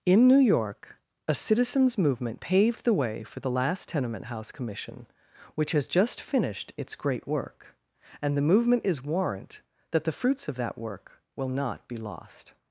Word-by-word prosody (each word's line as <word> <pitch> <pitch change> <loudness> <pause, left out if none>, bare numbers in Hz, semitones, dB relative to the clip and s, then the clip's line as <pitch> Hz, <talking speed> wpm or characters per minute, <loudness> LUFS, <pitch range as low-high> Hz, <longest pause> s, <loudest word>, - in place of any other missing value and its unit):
In 200 +7 +8
New 265 +2 +9
York 115 - +2 0.3
a - - +2
citizens' 245 +3 +3
movement 130 - 0
paved 205 +6 +2
the 235 - +5
way 115 - -1
for 110 - -11
the 130 - -3
last 130 +9 -1
Tenement 125 - -3
House 110 -2 -7
Commission, 115 -7 -8 0.5
which 155 +2 -1
has 150 -4 +2
just 195 +7 +2
finished 225 - -2
its - - -6
great - - -3
work, - - -5 0.4
and 145 0 0
the 140 - +1
movement 235 +10 +4
is 165 -9 -1
warrant 150 - -3 0.3
that 160 -2 +1
the 160 - +1
fruits 255 - -1
of 150 - -4
that 120 -2 -4
work 110 -4 -10
will 135 -1 -3
not 135 -1 -4
be 120 - -7
lost. 110 -3 -11
145 Hz, 175 wpm, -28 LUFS, -, 0.5 s, New